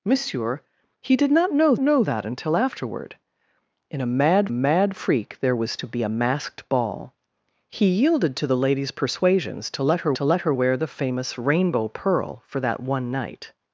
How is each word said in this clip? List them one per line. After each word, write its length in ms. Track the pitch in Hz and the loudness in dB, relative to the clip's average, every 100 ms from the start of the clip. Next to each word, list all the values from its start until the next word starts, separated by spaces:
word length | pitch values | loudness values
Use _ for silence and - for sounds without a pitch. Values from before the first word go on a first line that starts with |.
"Monsieur, 580 | 190 262 - 127 113 135 _ _ _ _ | 2 0 0 -4 -2 -4 _ _ _ _
he 140 | - | -2
did 160 | 254 277 | 2 4
not 200 | 302 359 | 4 4
know 220 | 294 311 262 | 2 4 4
know 240 | 269 294 | 4 2
that 220 | 160 113 | 2 0
until 320 | 101 123 156 165 | -4 -4 -2 0
afterward. 600 | 254 - 120 101 - - _ _ _ _ _ _ _ | 0 -4 -8 -8 -10 -16 _ _ _ _ _ _ _
In 100 | 139 | -4
a 60 | 123 | -2
mad 440 | 123 147 190 202 | 2 4 4 2
mad 440 | 120 135 170 202 | 0 2 2 2
freak 440 | 190 - 135 104 - | -2 0 0 0 -2
there 160 | 131 123 | 0 0
was 200 | 113 | -2
to 120 | - 117 | -4 -6
be 160 | 120 | -2
a 60 | 110 | -2
masked 600 | 110 120 143 - - - | 0 0 0 -6 -14 -2
ball 460 | 127 113 92 - _ _ _ _ _ _ | 0 0 -6 -12 _ _ _ _ _ _
he 160 | - 196 | 0 2
yielded 500 | 185 294 320 165 131 | 4 2 2 0 -2
to 100 | 135 | 0
the 100 | 127 | 2
lady's 340 | 135 139 135 | 2 0 -2
persuasions 800 | - 131 - 185 190 120 98 - | -4 -4 2 2 2 -2 -8 -10
to 140 | - | -2
let 160 | 139 175 | 0 0
her 120 | 156 | 0
to 140 | 131 139 | 0 0
let 160 | 170 | 0
her 120 | 160 | 0
wear 240 | 131 127 131 | 2 2 0
the 120 | 151 | -4
famous 500 | - 131 127 127 - | -4 -2 -2 -6 -4
Rainbow 500 | 123 160 185 127 110 | 0 2 2 0 -2
Pearl 540 | - 196 165 - - _ | -2 0 0 -2 -10 _
for 140 | 139 | -4
that 200 | 123 - | -2 -2
one 320 | 127 135 123 | -4 -4 -2
night. 400 | 135 101 - - _ _ | -4 -6 -10 -20 _ _